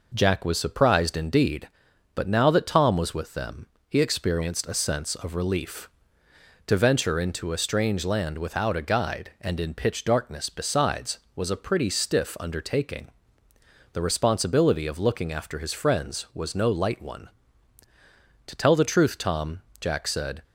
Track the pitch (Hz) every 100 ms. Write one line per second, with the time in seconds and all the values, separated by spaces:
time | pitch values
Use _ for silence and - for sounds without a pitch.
0 | _ 110 98 95 85 82 - - 135 90
1 | 85 80 80 143 113 76 - _ _ _
2 | _ - - 110 139 165 - 165 139 90
3 | 85 80 - - 60 62 - _ _ 139
4 | 151 - 92 82 82 85 - 90 - 73
5 | 73 - 87 85 92 92 67 - - _
6 | _ _ _ _ - _ - 98 120 135
7 | 92 80 90 - 85 82 - 104 110 95
8 | 90 107 82 76 82 87 110 82 76 113
9 | 78 71 - _ 92 85 80 78 - -
10 | - 123 - 76 - - - 143 143 -
11 | 62 - _ - 90 95 - 190 107 -
12 | - 147 - - 85 80 - 139 143 -
13 | 69 _ _ _ _ _ _ _ _ 90
14 | 87 - 113 110 95 131 165 80 78 78
15 | 110 - 85 78 - 76 80 - 147 107
16 | 71 - - - 80 92 113 90 98 -
17 | 71 62 85 _ _ _ _ _ _ _
18 | _ _ _ _ - - 135 156 151 -
19 | 156 - - 78 78 85 _ - - 73
20 | - - 69 69 _